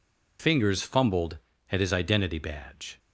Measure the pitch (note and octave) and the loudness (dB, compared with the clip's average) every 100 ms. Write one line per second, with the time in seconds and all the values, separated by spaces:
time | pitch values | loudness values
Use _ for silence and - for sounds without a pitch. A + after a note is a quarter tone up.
0 | _ _ _ _ D#3 D#3 G#2 F#2 - C3 | _ _ _ _ 2 4 2 0 0 2
1 | B2+ F#2 E2 E2 _ _ _ F#2 F#2+ F2+ | 2 2 -2 -8 _ _ _ -2 0 0
2 | F2+ G#2+ F#2 D#2+ D#2 D2 C#2+ - - - | 2 2 2 -4 -8 -10 -14 -16 -18 -18
3 | _ | _